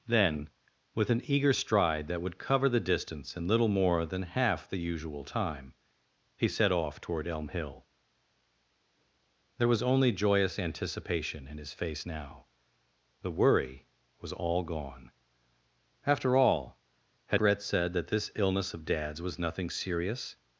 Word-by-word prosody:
Then, 85 -11 +3 0.4
with 110 0 0
an 120 0 +3
eager 140 -1 +4
stride 80 -11 +2
that 85 0 -3
would 90 0 -5
cover 135 +4 +2
the 120 -3 +3
distance 85 -6 -3
in 85 0 -4
little 115 +3 +4
more 90 -5 +3
than 95 +3 -4
half 95 -3 0
the 95 - -3
usual 80 -4 -5
time, 65 -1 -4 0.6
he - - +3
set - - +2
off - - -1
toward 85 -2 -4
Elm 80 -3 -4
Hill. - - -7 1.7
There 120 -2 +3
was 120 -2 +3
only 130 0 +5
joyous 100 -2 +2
anticipation 80 -4 -3
in 75 +1 -11
his 75 0 -9
face 80 -2 -5
now. 75 -4 -9 0.8
The - - -4
worry 65 +1 +2 0.3
was - - -8
all 85 +1 -1
gone. 70 -6 -8 1.0
After 130 -3 +3
all, 75 - +3 0.5
had - - +2
Brett 100 -1 +4
said 90 -4 0
that 85 - -1
this 105 -1 -1
illness 95 -1 +1
of 80 -1 -11
dad's 75 0 -2
was 90 -1 -5
nothing 85 +1 -3
serious? 95 +8 -3
90 Hz, 150 wpm, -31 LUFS, 80-105 Hz, 1.7 s, only